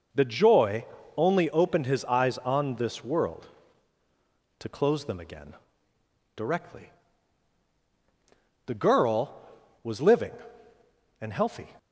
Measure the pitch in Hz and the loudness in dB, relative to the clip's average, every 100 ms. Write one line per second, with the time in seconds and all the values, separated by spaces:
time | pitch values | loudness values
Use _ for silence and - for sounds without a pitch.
0 | _ 139 131 117 214 202 107 107 - - | _ 0 0 4 6 6 4 -2 -8 -20
1 | - - 175 190 160 156 175 175 127 131 | -10 0 2 4 2 2 2 0 0 -2
2 | - 123 131 117 127 139 143 117 117 - | 0 0 2 -2 -2 -2 -2 -4 -4 -6
3 | 113 160 98 80 - - _ _ _ _ | -4 -2 -2 -6 -20 -20 _ _ _ _
4 | _ _ _ _ _ _ - - 143 151 | _ _ _ _ _ _ -14 -2 -2 -2
5 | - 95 82 78 73 - _ _ _ _ | -6 -10 -12 -16 -18 -20 _ _ _ _
6 | _ _ _ - 110 175 - 117 - _ | _ _ _ -8 -4 -4 -6 -20 -20 _
7 | _ _ _ _ _ _ _ _ _ _ | _ _ _ _ _ _ _ _ _ _
8 | _ _ _ _ _ _ - 107 196 254 | _ _ _ _ _ _ -10 0 2 4
9 | 123 110 139 - - - _ _ 117 104 | 4 2 -2 -10 -20 -20 _ _ -10 2
10 | 170 226 98 - - - - _ _ _ | 4 4 2 -10 -20 -20 -20 _ _ _
11 | _ _ 110 107 226 - - - _ | _ _ -10 -4 -4 -4 -18 -20 _